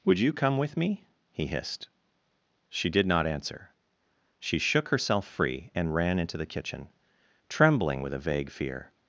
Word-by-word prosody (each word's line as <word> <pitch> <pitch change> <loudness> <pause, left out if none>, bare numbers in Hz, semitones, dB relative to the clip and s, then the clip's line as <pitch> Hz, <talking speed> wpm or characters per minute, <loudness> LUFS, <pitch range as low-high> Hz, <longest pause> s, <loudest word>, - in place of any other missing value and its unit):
"Would 95 - +5
you 150 - +4
come 135 -3 +2
with 145 +2 -1
me?" 195 +4 -1 0.3
he - - -3
hissed. - - -5 0.8
She - - -1
did 100 0 +4
not 85 -3 +3
answer; 75 -3 -6 0.7
she - - -1
shook 150 0 +3
herself 120 -8 +2
free 65 +1 -2
and 80 -3 -1
ran 85 +3 +2
into 85 -2 -2
the 80 -1 -6
kitchen, - - -7 0.6
trembling 130 - +5
with 70 +1 -6
a 70 0 -7
vague 70 -3 -1
fear. 65 -1 -7
90 Hz, 165 wpm, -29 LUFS, -, 0.8 s, Would